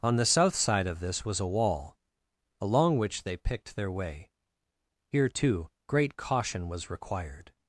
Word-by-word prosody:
On 120 +1 +3
the 120 0 +3
south 170 +8 +6
side 100 -4 +3
of 85 -2 -5
this 90 -1 -3
was 105 -4 -2
a 100 - -2
wall, 90 -7 0 0.6
along 140 - +4
which 105 -4 -1
they 90 -2 -6
picked - - -7
their 100 -2 -3
way. 90 -2 -8 0.8
Here, 140 -2 +3
too, 95 - 0 0.2
great 145 0 +2
caution 110 -9 -2
was 85 -1 -8
required. 85 -7 -8
100 Hz, 165 wpm, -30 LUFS, 90-125 Hz, 0.8 s, south